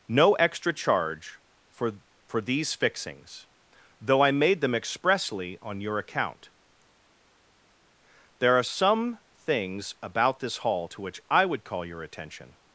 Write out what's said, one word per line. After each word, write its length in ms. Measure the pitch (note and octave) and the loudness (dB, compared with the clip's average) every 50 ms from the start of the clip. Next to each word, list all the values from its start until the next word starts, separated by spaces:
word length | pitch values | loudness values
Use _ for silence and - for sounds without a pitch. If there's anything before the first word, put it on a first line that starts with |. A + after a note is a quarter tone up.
| _ | _
No 260 | - A2+ C3+ D#3+ G3+ G#3 | 2 4 6 6 6 6
extra 400 | - E3 E3 - - - E3+ D#3 | 6 2 2 2 -2 -4 -4 -4
charge 640 | - - D3 A2+ F#2 E2 D#2+ D#2+ D#2 - - - - _ _ _ _ _ _ | 0 2 2 4 4 2 0 -4 -8 -12 -18 -20 -20 _ _ _ _ _ _
for 240 | _ - B2 A2+ G#2 G2 _ _ _ _ _ | _ -2 -2 -2 -2 -4 _ _ _ _ _
for 140 | _ - A#2 | _ -4 -4
these 320 | G#2 A#2+ B2+ D3 D#3 - - | -2 0 -2 -2 -2 -4 -2
fixings, 760 | - C3+ A#2 - - - F2 C#2+ C2+ - - - - - _ _ _ _ _ _ - - _ _ _ | 0 0 0 0 -2 -10 -10 -12 -14 -18 -20 -20 -20 -20 _ _ _ _ _ _ -20 -20 _ _ _
though 240 | A2+ G#2+ C3+ C3+ C#3 | 0 2 4 4 4
I 80 | C#3 | 4
made 300 | C#3 C#3+ D3 F3 G3 E3 | 4 4 4 2 2 2
them 140 | C#3+ B2+ A#2+ | 0 0 0
expressly 840 | A#2 - - - - - F3+ G3 F#3+ - - - F#2+ F2+ F2+ F#2+ - | -2 -4 -6 -10 -2 2 2 2 2 0 -6 -6 -6 -6 -8 -10 -12
on 200 | - A2 G2+ G2 | -10 -10 -8 -6
your 180 | G2+ G#2+ G#2+ G#2 | -4 -2 -4 -4
account. 500 | G2 - - C#3+ A#2+ E2 - _ - - _ _ _ _ _ _ _ _ _ _ _ _ _ _ _ _ _ _ _ _ _ _ _ _ _ _ _ _ _ _ _ _ _ _ _ _ _ _ | -4 -4 -2 -2 -2 -2 -4 _ -20 -20 _ _ _ _ _ _ _ _ _ _ _ _ _ _ _ _ _ _ _ _ _ _ _ _ _ _ _ _ _ _ _ _ _ _ _ _ _ _
There 180 | C3 B2 B2+ | 4 4 4
are 60 | B2+ | 4
some 560 | A#2+ - - - F#3+ G3 A3 A3 A#3 A#3+ A#3 - _ _ _ | 2 0 -2 0 2 2 2 2 0 -4 -6 -10 _ _ _
things 580 | _ - - D3 A#2 G2 F#2 F#2+ G2+ G2 - - _ | _ -2 -2 0 0 0 -4 -6 -8 -8 -10 -12 _
about 380 | - F#2+ F2+ A2+ A#2 C3 C3+ _ | -14 -6 0 2 2 2 0 _
this 180 | - A#2 - | -6 -8 -8
hall 300 | - - A#2 G2+ F2+ E2+ - | -4 -2 -2 -2 -2 -4 -8
to 140 | - - | -10 -10
which 180 | G2 F#2 - - _ _ | -10 -10 -10 -12 _ _
I 160 | D3 F3 F#3+ | 2 2 4
would 180 | F#3 D#3 A2+ _ | 2 -2 -6 _
call 220 | - G#2 F2+ F2 | -8 -6 -6 -6
your 160 | E2+ E2+ E2 | -8 -10 -10
attention. 540 | D#2+ D#2 - - D#2+ D#2 - - - C2 - _ _ _ | -12 -12 -12 -14 -14 -14 -14 -18 -20 -20 -20 _ _ _